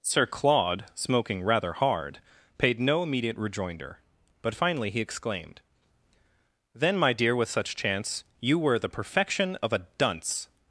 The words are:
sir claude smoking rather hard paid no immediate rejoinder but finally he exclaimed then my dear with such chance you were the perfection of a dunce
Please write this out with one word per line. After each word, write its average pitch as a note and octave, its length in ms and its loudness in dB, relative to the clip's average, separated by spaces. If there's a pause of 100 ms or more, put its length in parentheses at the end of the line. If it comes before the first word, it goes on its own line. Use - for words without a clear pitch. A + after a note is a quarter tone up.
sir - 240 2
claude G2+ 600 2 (100)
smoking A2 480 0
rather G2 300 2
hard E2 460 -2 (380)
paid A#2+ 220 2
no D3 240 2
immediate B2 340 -2
rejoinder F2+ 640 -6 (420)
but A2+ 140 -2
finally D#3 340 0
he G#2+ 100 -2
exclaimed - 640 -6 (1120)
then E3 240 2
my D3 160 4
dear A#2 220 4
with A#2+ 140 2
such - 260 -2
chance - 480 -4 (160)
you C3+ 180 2
were C#3 220 2
the - 100 -2
perfection F#3 680 -2
of A2+ 160 -2
a F#2+ 140 -2 (100)
dunce - 520 -2 (200)